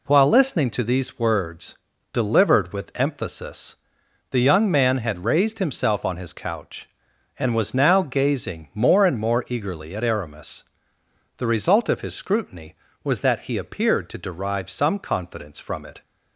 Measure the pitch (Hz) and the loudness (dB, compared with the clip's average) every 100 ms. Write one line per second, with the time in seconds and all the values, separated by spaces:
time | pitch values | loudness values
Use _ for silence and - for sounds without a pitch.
0 | - 143 139 233 262 - 127 - 107 131 | 4 4 6 6 4 2 0 0 0 0
1 | 131 - 113 107 85 82 - - _ _ | -2 0 2 2 -2 -8 -14 -16 _ _
2 | _ 123 104 143 190 117 90 98 - - | _ -2 2 4 6 4 2 -8 -8 -2
3 | 131 - 98 - 80 - - - _ _ | -2 -2 -8 -6 -10 -10 -14 -18 _ _
4 | _ _ _ 131 123 185 220 151 127 131 | _ _ _ 2 4 4 4 2 2 2
5 | 113 90 98 151 220 - 165 - 117 104 | -2 -2 0 2 0 -2 -4 0 0 0
6 | 98 87 90 - 90 82 - - - _ | -2 -4 -8 -8 -6 -8 -10 -16 -18 _
7 | _ _ _ - 123 113 107 131 147 190 | _ _ _ -4 0 0 0 2 4 4
8 | 156 135 143 135 107 82 80 104 123 190 | 2 0 0 0 -4 -8 -10 0 4 4
9 | 190 120 113 117 - 123 98 82 78 101 | 4 2 0 0 -2 -4 -4 -6 -6 -4
10 | 117 110 82 76 - - _ _ _ _ | 0 -2 -4 -10 -12 -12 _ _ _ _
11 | _ _ _ _ 120 113 160 214 233 127 | _ _ _ _ 0 0 4 2 2 -2
12 | 95 - - 220 - 87 80 _ _ _ | -4 -8 -2 -2 -2 -14 -16 _ _ _
13 | 147 120 135 117 - 110 90 - 233 131 | -4 0 2 0 -2 -4 -4 -2 0 0
14 | 85 92 92 85 98 101 92 - 147 196 | -2 -8 -8 -4 -4 -4 -4 0 0 0
15 | - 101 87 80 76 - - 80 76 76 | -2 -4 -4 -12 -14 -16 -8 -8 -8 -18
16 | _ _ _ | _ _ _